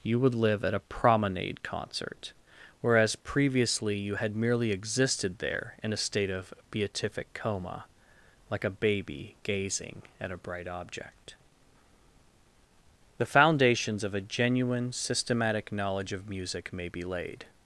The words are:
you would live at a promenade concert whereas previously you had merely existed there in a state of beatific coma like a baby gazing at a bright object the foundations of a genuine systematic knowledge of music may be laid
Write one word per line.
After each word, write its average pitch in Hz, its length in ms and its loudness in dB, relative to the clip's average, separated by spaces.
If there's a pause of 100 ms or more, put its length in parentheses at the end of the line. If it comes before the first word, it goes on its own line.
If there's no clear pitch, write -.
you 113 160 2
would 127 140 4
live 107 320 2
at 95 80 0
a 101 60 -2
promenade 101 840 2
concert - 680 -8 (500)
whereas 113 340 4
previously 127 800 2
you 101 200 -4
had 107 200 -2
merely 117 360 2
existed 107 680 0
there - 340 -4 (100)
in 110 100 -2
a 123 40 -2
state 101 320 0
of 92 240 -6 (180)
beatific - 640 -4
coma 98 520 -6 (640)
like 104 140 -4
a 107 60 0
baby 101 760 -2
gazing 98 600 -4 (160)
at 92 120 -6
a 90 60 -8
bright 87 300 -10
object - 680 -12 (1800)
the 120 60 2
foundations 131 760 6
of 101 120 -4
a 98 60 0
genuine 123 680 0
systematic 113 800 -2
knowledge 98 400 -2
of 101 160 -8
music 92 460 -8
may 87 160 -6
be 87 140 -8
laid 87 420 -6 (200)